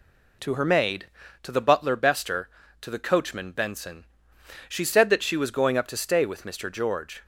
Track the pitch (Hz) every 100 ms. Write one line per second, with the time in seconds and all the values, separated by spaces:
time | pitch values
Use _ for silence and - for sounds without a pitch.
0 | _ _ _ _ - 135 147 175 104 98
1 | - _ - _ - 127 113 151 147 120
2 | 135 143 - 90 90 _ - _ - 117
3 | - 180 - 101 92 90 107 101 90 82
4 | - _ _ _ - - - - 165 214
5 | 220 196 - 160 135 135 135 127 - 117
6 | - 175 120 90 101 - 95 101 117 90
7 | 80 -